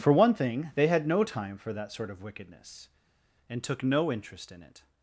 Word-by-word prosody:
For 145 - +6
one 220 +10 +8
thing, 140 - -3
they 145 +2 +5
had 165 -2 +3
no 175 +7 +3
time 100 - -5
for 110 +2 -8
that 105 0 -9
sort 110 -2 -8
of 95 -2 -15
wickedness, 100 -6 -16 0.6
and 120 +1 -6
took 135 +1 -5
no 145 +5 +2
interest 100 -6 -8
in 85 -1 -20
it. 65 - -24
120 Hz, 215 wpm, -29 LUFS, 100-150 Hz, 0.6 s, one